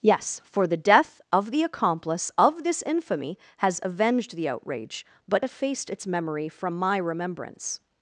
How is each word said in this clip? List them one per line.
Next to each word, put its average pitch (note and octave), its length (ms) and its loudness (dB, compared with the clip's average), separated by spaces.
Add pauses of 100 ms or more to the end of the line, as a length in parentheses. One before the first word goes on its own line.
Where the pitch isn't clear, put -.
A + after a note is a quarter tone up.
Yes; - 420 2
for G3 220 0
the E3+ 120 0
death G3+ 440 6 (100)
of G3+ 200 2
the D4 100 0
accomplice E3+ 760 -2
of D4+ 260 4
this E4+ 180 -2
infamy F#3 560 -4 (200)
has F#3 240 -2
avenged G#3+ 520 -2
the D#3+ 140 -4
outrage, A#2+ 580 -8 (220)
but - 160 0
effaced - 480 -4
its - 160 -8
memory D#3+ 420 -4
from E3+ 280 -6
my F#3 220 0
remembrance. E3+ 840 -6 (220)